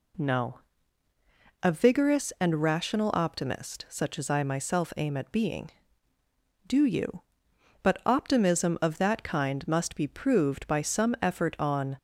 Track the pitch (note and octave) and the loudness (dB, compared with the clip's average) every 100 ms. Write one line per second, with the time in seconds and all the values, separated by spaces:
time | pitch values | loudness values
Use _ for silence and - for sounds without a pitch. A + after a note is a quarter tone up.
0 | _ - C#3+ B2+ A#2+ - _ _ _ _ | _ -4 0 0 -2 -8 _ _ _ _
1 | _ _ _ _ _ _ F#3 D#3+ A#3+ B3+ | _ _ _ _ _ _ -2 6 4 6
2 | C#4+ D4 - - F3 D#3 D#3 D#3+ - G#3+ | 2 2 -2 -2 0 2 0 0 -2 -2
3 | G#3+ - E3 - C3+ - - - - - | 0 0 -2 -4 -6 -6 -10 -16 -14 -6
4 | D3+ - C#3 C#3+ C#3 C3+ - F3+ E3 - | -6 -4 -2 -2 0 -4 -2 -2 -2 -4
5 | D3+ C#3 - A3 G#3 - - _ _ _ | -4 -4 -4 -2 -2 -4 -10 _ _ _
6 | _ _ _ _ _ _ _ C4 C#4+ E3+ | _ _ _ _ _ _ _ 2 4 2
7 | - - _ _ _ _ _ _ F#3+ - | -4 -8 _ _ _ _ _ _ 0 2
8 | - C4 - C4 F#3+ E3+ F3 E3+ E3 D#3 | 2 2 2 4 4 4 0 0 -2 0
9 | F#3+ A3+ - D#3 C#3 C#3 D3 E3 - - | 0 0 -4 -2 -2 -2 0 -2 -2 -4
10 | D#3+ - C4+ A#3 C#3+ C3+ - D3+ D3 - | -6 -2 2 4 2 0 -2 -2 0 0
11 | A3+ A#3 F#3 - E3 - D3 C#3+ C3+ C3+ | 0 0 -2 0 -4 -2 -2 -2 -4 -6